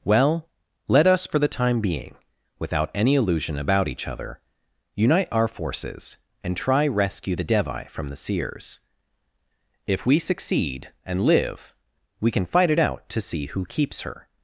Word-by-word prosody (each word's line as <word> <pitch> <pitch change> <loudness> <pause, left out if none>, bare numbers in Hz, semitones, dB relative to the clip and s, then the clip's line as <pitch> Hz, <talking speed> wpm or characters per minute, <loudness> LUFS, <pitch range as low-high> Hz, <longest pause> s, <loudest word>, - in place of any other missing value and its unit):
Well, 145 +10 +2 0.4
let 150 +5 +5
us 185 -1 +5
for - - 0
the 145 0 +2
time 125 -3 0
being, 90 - -4 0.4
without 80 0 -2
any 115 +7 +3
illusion 85 - 0
about 95 +6 +1
each - - -5
other, - - -9 0.6
unite 160 - +3
our 115 0 +2
forces, 115 - -3 0.3
and 90 0 -4
try 135 +8 +2
rescue 100 -6 0
the - - -3
Devi 70 - -1
from 80 - -8
the 70 - -9
Seers. 70 - -2 1.1
If 95 - -2
we 135 +4 +5
succeed, 150 - +3 0.2
and 90 0 -3
live, - - +1 0.5
we 115 +2 +2
can 95 - -1
fight 180 - +3
it 155 - +2
out 160 - -1
to - - -1
see 80 -8 +1
who 95 +3 -5
keeps 145 - 0
her.' - - -11
110 Hz, 160 wpm, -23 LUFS, 90-145 Hz, 1.1 s, let